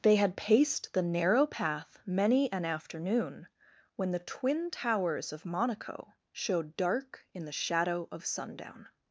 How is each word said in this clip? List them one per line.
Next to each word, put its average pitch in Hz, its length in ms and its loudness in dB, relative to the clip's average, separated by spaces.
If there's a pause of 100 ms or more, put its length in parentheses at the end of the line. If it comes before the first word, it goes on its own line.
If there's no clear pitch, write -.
They 214 120 8
had 202 240 2
paced - 560 2
the 185 100 2
narrow 175 420 4
path 156 600 -4
many 214 480 2
an 180 120 -2
afternoon 165 840 -4 (480)
when 185 160 0
the 175 80 0
twin 302 520 -2
towers 185 640 -2
of 156 120 -12
Monaco 202 680 -4 (200)
showed 165 440 -2
dark 202 560 -2
in 165 140 -6
the 147 60 -8
shadow 175 580 0
of 165 160 -10
sundown. - 600 -8 (220)